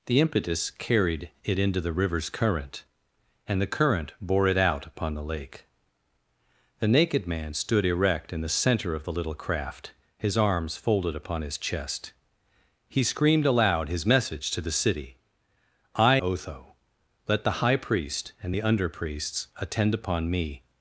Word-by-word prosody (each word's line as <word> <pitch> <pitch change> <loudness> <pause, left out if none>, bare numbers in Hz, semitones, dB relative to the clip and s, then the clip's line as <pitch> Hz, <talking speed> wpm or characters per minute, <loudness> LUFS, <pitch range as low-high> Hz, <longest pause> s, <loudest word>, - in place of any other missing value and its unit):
The 125 +2 +4
impetus 90 - +1
carried 90 -8 0
it 100 -2 -1
into 100 -1 +2
the 85 -1 -3
river's 85 -2 -1
current 85 -10 -2 0.6
and 100 -2 0
the 100 - +1
current 105 - +1
bore 95 0 +2
it 95 0 +3
out 85 -7 +3
upon 80 -1 -6
the 75 0 -7
lake. 75 -3 -8 1.1
The 110 - 0
naked 140 - +4
man 80 -3 -5
stood 105 +6 +1
erect 90 -1 +1
in 80 -3 -4
the 80 - -5
center 100 -1 +2
of 75 - -7
the 85 - -5
little 85 -2 -4
craft, 75 - -6 0.2
his 105 0 -1
arms 90 -7 +1
folded 95 -8 0
upon 80 +1 -5
his 75 0 -5
chest. - - -5 0.7
He 135 - +1
screamed 150 +5 +4
aloud 110 - +3
his 85 -1 -3
message 105 - +2
to - - -2
the - - -5
city: 65 -3 0 0.8
"I 115 +5 +6
Otho! 90 -5 -5 0.5
Let - - +1
the - - -1
high - - +5
priest - - -3
and 90 - -4
the 95 +3 -2
under 110 -6 +2
priests 75 -3 -5
attend 105 0 0
upon 85 -7 -2
me!" 80 -6 -3
90 Hz, 160 wpm, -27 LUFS, 80-110 Hz, 1.1 s, I